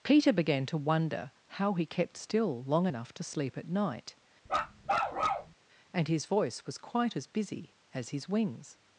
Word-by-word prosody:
Peter 290 0 +8
began 155 - +3
to 160 - -1
wonder 155 -1 +1 0.2
how 200 +2 0
he 175 -4 +1
kept 170 +3 -2
still 215 - 0
long 160 +7 +3
enough 120 -8 -3
to 175 - -8
sleep 145 -6 -4
at - - -8
night. 200 +4 -2 1.8
And 170 -4 +2
his 160 -4 +1
voice 205 +2 +1
was - - -7
quite 240 -5 0
as 145 -2 -4
busy 200 -6 -5 0.2
as 125 -3 -6
his 140 +1 -5
wings. 210 +2 -1
165 Hz, 160 wpm, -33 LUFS, 145-205 Hz, 1.8 s, Peter